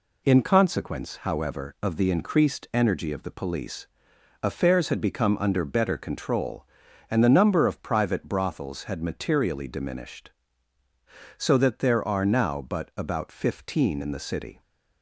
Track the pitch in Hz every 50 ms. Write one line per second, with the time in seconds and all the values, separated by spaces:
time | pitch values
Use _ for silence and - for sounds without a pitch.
0 | _ _ _ _ _ 139 131 131 - - 190 190 196 - - - - - - 65
1 | 64 - - - - 98 82 76 78 73 69 69 69 71 - _ - 98 82 82
2 | 95 92 90 85 82 - - 151 151 143 - - - - - 123 120 113 92 76
3 | 80 78 73 67 - 87 - - 95 90 85 78 62 50 - - - _ _ _
4 | _ _ _ _ _ _ _ _ - 104 - - - 175 185 185 165 - - 95
5 | 92 98 - - 120 104 104 - 101 101 92 90 82 73 - 117 113 101 80 71
6 | - - 69 - - - 123 104 73 58 53 53 _ _ _ _ _ _ - -
7 | _ _ 113 113 117 120 131 175 214 214 185 175 131 104 92 _ - - 120 107
8 | 107 87 98 87 - 78 104 95 95 92 - - 71 69 71 - - - 101 82
9 | 80 85 82 _ - - 156 147 123 90 76 69 71 64 64 73 69 67 64 64
10 | 60 - - - _ - _ _ _ _ _ _ _ _ _ _ _ _ _ _
11 | _ _ - - - - - _ - - 143 123 131 131 113 _ - 127 120 113
12 | - 104 104 98 98 101 110 127 113 82 71 71 65 - 92 82 76 - _ -
13 | 85 73 90 80 - - - - - 127 - - - - - 165 139 98 76 71
14 | 71 73 71 71 - - - 73 - 57 - - _ _ _ _ _ _ _ _